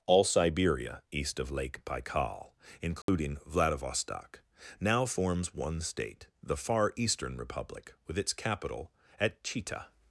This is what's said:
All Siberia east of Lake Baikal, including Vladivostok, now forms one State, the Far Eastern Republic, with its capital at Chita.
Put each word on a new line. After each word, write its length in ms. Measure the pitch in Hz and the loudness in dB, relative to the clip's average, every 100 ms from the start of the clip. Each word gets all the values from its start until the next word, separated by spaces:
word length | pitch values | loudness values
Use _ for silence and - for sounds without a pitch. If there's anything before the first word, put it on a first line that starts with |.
| - | 8
All 160 | 92 | 8
Siberia 800 | 101 98 85 82 92 67 60 65 _ | 8 6 4 4 2 2 -4 -12 _
east 280 | 73 73 - | -4 -4 -4
of 120 | 67 | -4
Lake 340 | 69 67 - | -4 -6 -8
Baikal, 640 | - 64 - 76 58 50 - _ - - | -8 -8 -2 -2 -2 -6 -16 _ -20 -6
including 560 | 85 82 - 90 71 71 | -6 -2 2 2 2 -4
Vladivostok, 960 | - 85 80 69 65 - - 50 - - _ _ - - | -2 2 2 2 -2 -4 -4 -8 -10 -20 _ _ -20 -2
now 260 | 101 117 | 2 2
forms 480 | 127 - 92 87 87 | 2 0 2 2 -2
one 260 | - 71 80 | -4 -4 -4
State, 460 | 80 - 55 - - _ | -4 -6 -8 -8 -20 _
the 160 | - 78 | -4 -4
Far 360 | - 113 104 | 0 2 2
Eastern 420 | - 117 - 65 62 | 2 0 0 -4 -6
Republic, 560 | 60 - - - - - - | -6 -6 -8 -12 -16 -16 -4
with 100 | 90 | -2
its 160 | - | -2
capital 580 | - 110 101 - 60 78 _ _ - | -2 -2 -2 -4 -6 -10 _ _ 0
at 240 | 107 - | 0 0
Chita. 480 | - 120 - - - _ _ | -6 -6 -4 -8 -10 _ _